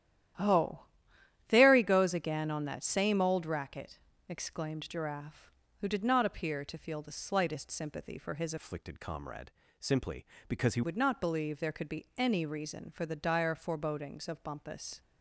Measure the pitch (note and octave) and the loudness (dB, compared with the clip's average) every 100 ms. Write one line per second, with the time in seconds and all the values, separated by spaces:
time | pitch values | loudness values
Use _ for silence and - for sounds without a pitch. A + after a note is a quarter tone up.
0 | _ _ _ - G3+ F3+ - - - _ | _ _ _ 0 6 6 4 -6 -16 _
1 | _ - - _ - A3 C4+ C4 G3 F#3+ | _ -20 -20 _ 4 8 10 10 8 4
2 | F#3 E3+ D#3+ D#3 D#3 D3+ D3 C3+ - G3+ | 4 0 -2 -2 -2 -2 -4 -4 -2 0
3 | G#3 G3+ F#3 F#3 D#3+ D#3 C#3 D3 - - | 2 4 4 2 0 -4 -6 -10 -12 -18
4 | _ _ - E3+ - - D#3 D#3 - E3+ | _ _ -12 -10 -8 -6 -6 -6 -6 -6
5 | D#3 D3 D3 - - _ _ _ G3+ G3 | -4 -6 -12 -18 -20 _ _ _ -2 0
6 | A3+ B3+ G#3+ - D#3+ C#3+ C#3+ D#3+ - D3+ | 4 4 2 0 -4 -4 -6 -10 -6 -6
7 | D3+ - - G3 F3 D#3 - - D3+ - | -8 -12 0 2 2 -2 -8 -8 -6 -8
8 | - - - D3+ E3 D#3+ - F2 - D2+ | -10 -10 -8 -4 -4 -6 -8 -10 -8 -12
9 | - D2+ C#2 A1 A#1+ _ _ _ - C3+ | -8 -8 -8 -12 -14 _ _ _ 0 0
10 | G2 C2 - - - - B2 A#2+ A#2+ F3+ | 0 -8 -12 -20 -10 0 0 2 -2 0
11 | C4+ - E3+ D#3+ D3+ D3 D#3+ - D3+ D3+ | 0 0 -2 -2 -4 -4 -6 -6 -8 -8
12 | - - B3+ F#3+ D#3 D3+ D3+ - E3 - | -10 -2 0 2 -2 -4 -8 -10 -14 -8
13 | D#3+ D#3 E3+ E3 E3 D#3+ - D#3+ D#3 D3+ | -6 -2 0 2 0 -2 -4 -4 -2 -4
14 | C#3+ C#3+ - D#3 D#3+ D3 - D#3 - - | -8 -10 -10 -8 -8 -10 -10 -12 -12 -14
15 | _ _ | _ _